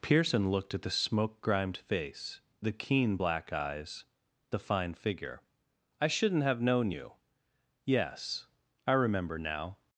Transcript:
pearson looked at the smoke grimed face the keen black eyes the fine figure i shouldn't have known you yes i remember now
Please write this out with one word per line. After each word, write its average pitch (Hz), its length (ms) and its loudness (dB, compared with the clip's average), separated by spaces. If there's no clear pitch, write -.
pearson 135 480 4
looked 98 240 0
at 95 80 -4
the - 80 -6
smoke 107 520 -2
grimed 98 360 0
face - 640 -6
the 107 120 0
keen 120 440 2
black 85 380 -2
eyes 76 520 -6
the 101 80 -2
fine 90 360 -2
figure 73 480 -6
i 151 80 2
shouldn't 180 340 2
have 131 180 2
known 123 300 4
you 67 240 -6
yes - 640 -2
i 131 60 2
remember 98 460 2
now 78 400 -6